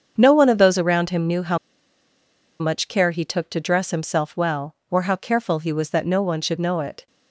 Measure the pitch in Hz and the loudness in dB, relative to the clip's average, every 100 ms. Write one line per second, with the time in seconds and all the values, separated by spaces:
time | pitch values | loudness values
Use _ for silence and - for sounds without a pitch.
0 | _ - 254 302 269 214 190 185 170 175 | _ 4 6 8 6 6 4 4 0 0
1 | 170 180 165 175 170 175 _ _ _ _ | 0 -2 -2 -2 -2 -6 _ _ _ _
2 | _ _ _ _ _ _ 160 156 - 202 | _ _ _ _ _ _ -4 -4 -4 0
3 | 175 165 160 180 165 165 156 180 185 160 | 0 -2 -4 -6 -4 -8 -2 -2 -2 -6
4 | 160 165 151 - 170 147 143 _ _ 180 | -2 -4 -4 -4 -2 -2 -8 _ _ -2
5 | 180 185 - 233 - 160 160 151 156 170 | -2 -6 -2 -2 0 -2 -2 -4 -2 -2
6 | 165 185 196 160 - 165 175 175 143 - | 0 -2 -2 -4 -4 -4 -2 -2 -6 -10
7 | _ _ _ | _ _ _